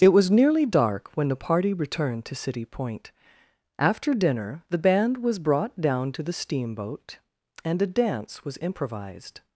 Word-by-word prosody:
It 190 - +12
was 195 0 +6
nearly 295 +8 +6
dark 115 - +1
when 150 -2 +1
the 135 - 0
party 175 +8 +1
returned 145 -8 -3
to - - -9
City 125 -3 -5
Point. 115 -1 -9 0.7
After 275 +7 +2
dinner 145 - -1
the 175 - 0
band 200 +8 +4
was 240 -3 -1
brought 170 - 0
down 135 -4 0
to 155 - -6
the 175 +3 -4
steamboat, 115 -10 -6 0.4
and 165 +2 -1
a - - +4
dance 215 +3 -2
was 140 -3 -8
improvised. 120 - -8
160 Hz, 165 wpm, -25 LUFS, 130-195 Hz, 0.7 s, It